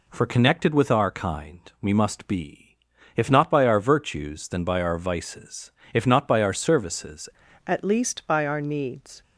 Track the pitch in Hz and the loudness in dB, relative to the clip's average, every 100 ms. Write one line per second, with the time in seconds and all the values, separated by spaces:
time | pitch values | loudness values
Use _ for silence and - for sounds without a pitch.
0 | _ - 113 123 123 165 180 147 139 117 | _ -4 0 4 4 4 2 2 4 4
1 | 98 - 92 76 76 85 - _ 98 104 | 2 0 -6 -6 -10 -20 -20 _ 0 2
2 | 104 - - 98 73 - _ _ _ _ | 2 -2 -6 -6 -6 -16 _ _ _ _
3 | - - 117 135 160 151 127 104 107 151 | -8 -4 4 4 4 4 4 4 2 0
4 | - 78 73 76 - 92 87 90 87 85 | 0 -8 -8 -10 -8 -6 -2 -2 -2 -2
5 | 90 85 - - - - - _ - 120 | -4 -4 -6 -16 -18 -18 -18 _ -4 -2
6 | 123 127 - 117 101 92 - 160 87 - | 2 2 2 0 2 -2 0 0 0 -10
7 | 76 76 - _ _ _ - 180 190 226 | -12 -16 -20 _ _ _ -6 -4 0 -2
8 | 247 - - 156 147 151 147 147 135 127 | -2 -8 -2 -2 0 -4 -4 -4 -6 -8
9 | - - _ | -18 -20 _